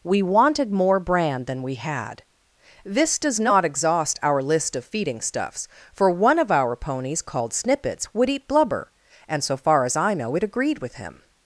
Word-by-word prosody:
We 195 +3 +2
wanted 245 +7 +3
more 195 0 +3
bran 170 -8 -1
than 130 0 -7
we 130 +1 -6
had. 120 - -7 0.6
This 300 +11 +1
does 285 -7 0
not 200 -5 +4
exhaust 160 +1 +1
our 145 -2 +2
list 155 +3 0
of 125 - -6
feeding 200 - -5
stuffs, - - -5 0.3
for 195 -1 +3
one 225 - +4
of 325 - +1
our 125 -3 +2
ponies 135 +3 -5
called 115 -1 -6
Snippets 275 0 -2
would 250 +4 +2
eat 275 0 -4
blubber, 300 +2 +1 0.4
and 150 -2 -3
so 135 - 0
far 150 0 +3
as 125 - 0
I 200 +7 +1
know 165 -3 -4
it 175 - -1
agreed 255 +8 -1
with - - -10
him. - - -15
180 Hz, 190 wpm, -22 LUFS, 140-225 Hz, 0.6 s, not